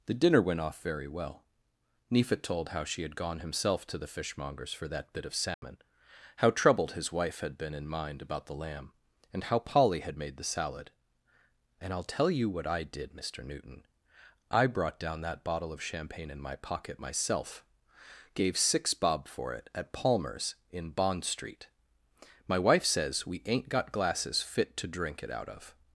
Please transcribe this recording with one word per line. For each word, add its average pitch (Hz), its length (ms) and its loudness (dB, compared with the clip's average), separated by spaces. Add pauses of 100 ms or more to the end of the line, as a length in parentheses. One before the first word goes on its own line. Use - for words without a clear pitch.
The - 60 0
dinner 147 280 8
went 85 200 2
off 78 200 -4
very 76 260 -4
well. 78 360 -6 (680)
Neefit 120 320 4
told 85 260 -2
how 80 140 -2
she 80 200 -4
had 76 120 -6
gone 85 240 -2
himself 82 480 0
to - 120 -6
the 76 80 -6
fishmonger's 71 680 -8
for - 160 -8
that 71 240 -8
bit 78 140 -8
of - 80 -8
salmon, - 420 -4 (600)
how 117 140 8
troubled 110 420 6
his 82 200 -6
wife 85 280 0
had 73 180 -4
been 76 160 -4
in 73 120 -6
mind 76 360 -4
about 76 240 -6
the 71 80 -10
lamb, 71 380 -8 (400)
and 95 120 -4
how 117 140 2
Polly 113 420 4
had 73 180 -8
made 73 220 -8
the 71 60 -10
salad. 71 480 -4 (920)
"And 92 100 -4
I'll 90 120 -2
tell 160 260 2
you 127 180 2
what 85 200 -2
I 82 160 0
did, 73 280 -8
Mister - 300 -10
Newton; - 460 -12 (640)
I 120 160 6
brought 90 320 0
down 80 220 -4
that 80 220 -4
bottle 82 280 -2
of 78 100 -8
champagne 80 480 -8
in 71 100 -10
my 69 140 -6
pocket - 460 -8
myself; - 680 -4 (680)
gave 92 240 2
six - 340 2
bob 78 360 2
for 62 260 -6
it 58 200 -12
at - 200 -6
Palmer's, 95 640 0 (140)
in 85 200 -6
Bond 92 340 2
Street. - 440 -8 (800)
My 92 120 4
wife 131 260 8
says - 420 0
we 90 200 -6
ain't 120 240 0
got - 220 0
glasses 87 500 2
fit - 340 0
to - 120 -4
drink 82 340 -4
it 58 80 -8
out 57 180 -6
of." - 260 -14 (220)